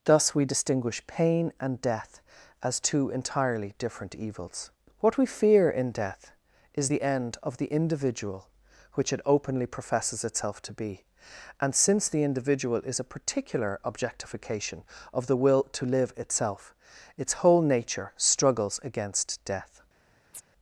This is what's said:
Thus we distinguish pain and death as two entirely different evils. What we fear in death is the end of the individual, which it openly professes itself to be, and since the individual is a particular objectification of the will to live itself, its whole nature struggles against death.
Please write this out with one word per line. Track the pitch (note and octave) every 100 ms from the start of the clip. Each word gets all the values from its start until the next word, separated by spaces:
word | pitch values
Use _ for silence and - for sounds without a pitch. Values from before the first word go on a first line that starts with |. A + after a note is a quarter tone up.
Thus | - D#3 -
we | D3+
distinguish | C3+ C#3 - C3 A#2+ -
pain | - - E3 E3 E3 -
and | C3 B2
death | B2+ A2 - - _ - - _
as | B2+ -
two | - D3+ C3
entirely | C3 - C#3+ C3 A2+ G2+ -
different | A#2+ - G2
evils. | - A2 G2+ F2 - - _ _ _
What | G#3+ A3
we | C4
fear | - G#3+ G#3 E3+
in | - B2+
death | A2+ G2 - - _ _ _ _
is | - C3+
the | D3
end | C#3 C3+ A#2+ -
of | D3+ B2
the | C#3
individual, | D3+ E3 D#3 C#3 A2+ G2+ F#2+ - _ _ - -
which | - C3+
it | C3+ -
openly | C#3+ - C3 B2
professes | - - A#2 - A2
itself | A2+ - G#2+ -
to | -
be, | A2 G#2+ F#2 _ _ - - - -
and | C#3 -
since | - G3+ -
the | D#3
individual | C#3+ B2+ C3 C#3 B2+ A2+
is | C3 B2
a |
particular | B2+ - - - C4 C#3+ G#2 G2
objectification | A#2 G#2+ A#2 - - - - G#2+ - E2 - - -
of | B2+ B2
the | B2+
will | C3+ C3+
to | - - B2+
live | C3 B2+ -
itself, | A#2 - A2+ G2 - _ _ - - -
its | C3+
whole | - F3+ F3
nature | D#3 B2 - - F#2+ -
struggles | - - C#3 A2+ G2+ -
against | C3+ A2+ G2+ - - -
death. | - F#2+ - - _ _ _ _ _ - _ _